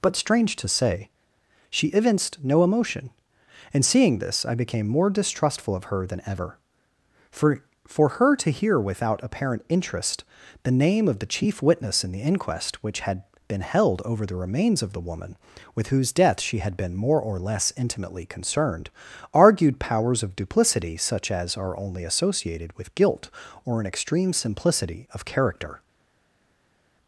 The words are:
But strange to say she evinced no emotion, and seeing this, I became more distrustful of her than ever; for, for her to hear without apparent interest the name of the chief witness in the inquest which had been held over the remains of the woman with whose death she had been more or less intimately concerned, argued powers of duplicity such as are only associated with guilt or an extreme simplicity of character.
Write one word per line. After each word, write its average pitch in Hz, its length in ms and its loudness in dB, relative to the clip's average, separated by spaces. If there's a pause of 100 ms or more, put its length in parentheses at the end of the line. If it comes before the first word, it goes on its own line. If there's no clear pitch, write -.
But 190 140 2
strange 226 420 0
to - 100 -8
say 101 420 0 (600)
she - 200 -2
evinced 208 540 0
no 143 200 4
emotion, 190 480 0 (640)
and 139 120 4
seeing 208 340 4
this, - 260 -4
I 120 100 -2
became 113 320 -2
more 156 220 2
distrustful 170 680 -2
of 92 100 -8
her 95 200 -4
than 92 200 -8
ever; 90 320 -8 (720)
for, 151 340 0 (240)
for 151 220 4
her 269 280 4
to - 120 0
hear 185 300 2
without 104 440 -2
apparent 123 460 -6
interest - 540 2 (400)
the 127 80 2
name 180 360 6
of 113 120 2
the 104 80 -4
chief - 340 -2
witness 139 420 2
in 92 80 -6
the 95 120 -8
inquest - 600 -2
which 107 180 -6
had 95 200 -4 (280)
been 101 100 -2
held 117 460 2
over 110 200 -4
the 90 120 -6
remains 139 440 0
of 98 120 -6
the 98 80 -6
woman 85 340 -10 (400)
with 113 120 -2
whose 135 260 0
death 170 260 4
she - 200 -4
had 90 180 -6
been 90 180 -4
more 127 240 0
or 104 180 -4
less 98 380 -4
intimately 92 500 -6
concerned, 98 640 -4 (440)
argued 170 460 8
powers 117 440 -2
of 92 120 -8
duplicity 95 600 0
such - 340 -4
as 87 280 -4
are 92 200 -6
only 92 280 -8
associated 82 720 -4
with - 180 -14
guilt - 340 0 (360)
or 117 160 -2
an 104 60 -4
extreme 175 440 -2
simplicity 101 840 -2
of - 120 -12
character. 82 560 -2 (1300)